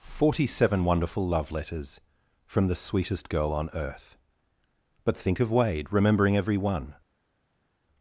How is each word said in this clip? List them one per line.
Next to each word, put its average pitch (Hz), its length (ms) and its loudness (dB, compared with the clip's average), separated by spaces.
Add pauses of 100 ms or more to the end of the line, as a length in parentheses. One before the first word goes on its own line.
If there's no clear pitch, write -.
Forty 151 440 0
seven 104 360 2
wonderful 87 440 0
love 80 240 -2
letters 78 500 -8 (460)
from 98 180 2
the 90 100 0
sweetest - 540 -4
girl 78 220 0
on 76 240 -4
earth! - 420 -10 (880)
But - 120 -2
think 92 240 -2
of 117 120 0
Wade 107 420 0
remembering 101 420 4
every 101 220 0
one! 87 380 -4 (1040)